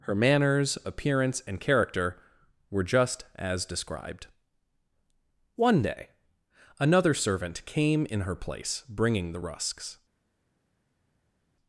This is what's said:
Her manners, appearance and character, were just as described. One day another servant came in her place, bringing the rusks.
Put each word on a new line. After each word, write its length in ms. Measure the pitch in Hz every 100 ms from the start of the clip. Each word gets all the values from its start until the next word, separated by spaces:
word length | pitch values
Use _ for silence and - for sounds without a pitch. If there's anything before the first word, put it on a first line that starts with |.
Her 100 | -
manners, 640 | 101 123 143 143 139 139 -
appearance 580 | 95 - 147 135 131 127
and 180 | - 113
character, 600 | - 131 98 92 90 - _ _ _ _ _
were 140 | 98
just 400 | 90 127 127 - -
as 300 | - 92 92
described. 600 | - 85 - 76 - 85 - _ _ _ _ _ _ _ _ _ _ _ _
One 260 | - 240 190
day 280 | 101 - - _ _ _ _ _ - _
another 340 | 143 180 175
servant 500 | 143 107 92 90 85 -
came 400 | 156 151 156 151
in 140 | 107
her 140 | 95
place, 480 | 85 - 60 - - -
bringing 440 | 104 113 110 85
the 60 | 87
rusks. 600 | 85 78 - - - - _ _ _ _ _ _ _ _ _ _ _ _ _ _ _ _